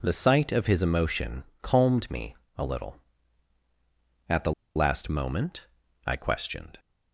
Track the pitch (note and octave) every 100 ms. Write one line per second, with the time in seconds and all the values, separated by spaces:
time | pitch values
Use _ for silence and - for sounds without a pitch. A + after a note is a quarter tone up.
0 | F2 - B2+ C#3+ D3 A2+ G#2+ F2+ F2 E2+
1 | E2 - A1+ B1+ - _ - B2+ B2+ B2
2 | - - G#1+ - _ - - C2+ G1+ -
3 | _ _ _ _ _ _ _ _ _ _
4 | _ _ - E2 - D#2 _ D#2+ D2+ C2+
5 | - D2+ B1+ D2+ E3 - - _ _ _
6 | - - - - - - D#2+ - _ _
7 | _